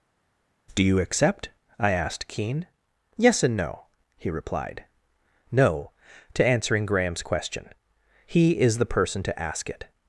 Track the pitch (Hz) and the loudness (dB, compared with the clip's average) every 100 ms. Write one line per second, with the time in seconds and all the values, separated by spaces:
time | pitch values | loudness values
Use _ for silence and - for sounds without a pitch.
0 | _ _ _ _ _ _ - - 95 95 | _ _ _ _ _ _ -6 0 2 2
1 | 85 - 156 - - _ _ - 104 90 | 0 0 0 0 -14 _ _ -2 0 0
2 | 80 - - - 107 147 175 _ _ _ | -4 -8 -10 -6 -4 -6 -8 _ _ _
3 | _ - 240 - 135 110 73 - - _ | _ 2 4 4 0 0 -4 -6 -18 _
4 | _ _ 98 80 - 82 53 - - _ | _ _ -6 -4 -4 -6 -6 -12 -18 _
5 | _ _ _ _ _ 120 127 76 71 _ | _ _ _ _ _ 2 2 2 -8 _
6 | - - _ - 117 123 - 107 104 98 | -20 -20 _ 0 2 2 0 -2 0 0
7 | 90 85 - 85 - - - - _ _ | 0 -4 -4 -4 -4 -12 -12 -20 _ _
8 | _ _ _ 170 165 170 123 113 117 - | _ _ _ 4 4 4 2 2 0 0
9 | 92 98 90 - 80 - - - - _ | 0 -2 -6 -4 -6 -8 -10 -12 -16 _